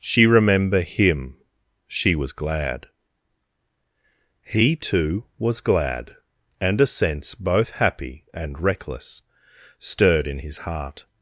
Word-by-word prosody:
She 115 -2 +6
remember 100 -4 +5
him, 80 -8 0 0.5
she 85 - +1
was 70 -3 -5
glad. 75 -4 -5 1.6
He, 115 +9 +2
too, 95 - -2
was 115 +1 -2
glad, - - -1 0.4
and 95 +7 +1
a 140 - +6
sense 75 - -1
both - - 0
happy 65 +1 -2
and 75 -4 -9
reckless - - -4 0.6
stirred - - +3
in 70 -1 -7
his 75 +2 -9
heart. 75 -5 -9
85 Hz, 110 wpm, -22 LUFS, 75-105 Hz, 1.6 s, She